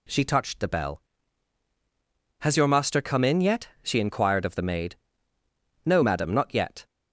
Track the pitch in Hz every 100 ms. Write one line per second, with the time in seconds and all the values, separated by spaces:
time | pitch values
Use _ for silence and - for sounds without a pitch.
0 | - - 135 139 - - 98 85 71 73
1 | _ _ _ _ _ _ _ _ _ _
2 | _ _ _ _ 151 147 143 143 139 147
3 | - 135 127 170 185 233 - _ - 120
4 | 104 - 98 98 90 - 90 87 85 -
5 | _ _ _ _ _ _ _ _ 160 180
6 | 117 87 82 110 - 113 90 - - _
7 | _